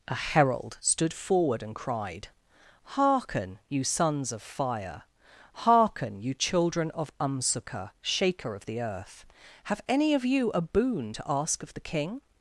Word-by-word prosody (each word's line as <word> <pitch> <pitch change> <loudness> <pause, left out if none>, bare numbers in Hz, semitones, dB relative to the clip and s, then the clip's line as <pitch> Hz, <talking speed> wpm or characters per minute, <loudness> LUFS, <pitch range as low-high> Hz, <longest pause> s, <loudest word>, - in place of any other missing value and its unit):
A - - -4
herald - - +2
stood 160 0 +3
forward 165 - +1
and 110 +1 -10
cried: - - -6 0.5
"Hearken, 265 - +1
you 140 -1 -1
Sons 145 -3 +1
of 115 -3 -9
Fire! - - -5 0.5
Hearken, 225 - +4
you 130 +6 -4
Children 170 +3 +1
of 155 -6 -6
Umsuka, 135 -2 -1
Shaker 185 - 0
of 100 0 -14
the 110 +2 -6
Earth! 100 -4 -8 0.4
Have 205 +1 -3
any 295 +4 +4
of 265 -3 +1
you 255 -3 +2
a - - 0
boon 190 - 0
to - - -9
ask 145 +3 0
of 155 - -13
the - - -12
king?" 170 - -4
160 Hz, 150 wpm, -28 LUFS, -, 0.5 s, Hearken